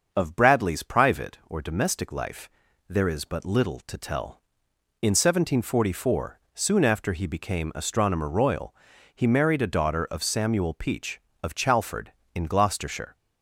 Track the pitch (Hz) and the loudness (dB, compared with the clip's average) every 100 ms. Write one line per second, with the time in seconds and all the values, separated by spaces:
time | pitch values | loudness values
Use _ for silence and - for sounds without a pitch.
0 | _ - 82 80 123 139 95 76 - 113 | _ -4 -2 4 6 6 2 -2 0 4
1 | 135 71 - - _ 80 73 82 175 - | 4 2 -6 -12 _ -8 -4 -2 -2 -2
2 | - 69 58 - - _ _ _ _ 95 | -6 -6 -8 -10 -18 _ _ _ _ 0
3 | 95 76 - 85 - 110 95 64 - - | 0 -2 -6 -8 0 0 0 -4 -12 -14
4 | - 71 52 - _ _ _ _ _ _ | -6 -6 -6 -14 _ _ _ _ _ _
5 | 110 98 175 180 170 131 - 123 104 87 | 0 4 2 2 2 0 0 0 0 0
6 | 131 82 - - _ - - 202 127 110 | 0 -2 -4 -14 _ -6 0 4 4 2
7 | - 82 92 82 - 90 80 78 - 113 | -2 -4 -4 -6 -4 -4 -4 -6 -4 0
8 | 104 85 76 87 135 92 - _ _ - | 0 0 -2 0 0 0 -8 _ _ -20
9 | - - 123 127 160 151 107 87 78 82 | -20 -2 2 4 2 2 0 2 0 0
10 | 80 82 - 113 110 110 85 78 - 64 | -4 -4 -4 -2 0 0 0 -2 -4 -4
11 | - - _ _ 78 - 135 120 - 55 | -8 -12 _ _ -8 -2 2 2 0 -10
12 | 55 _ _ - 80 95 101 - 76 - | -10 _ _ -6 0 4 2 2 -8 -8
13 | - _ _ _ | -12 _ _ _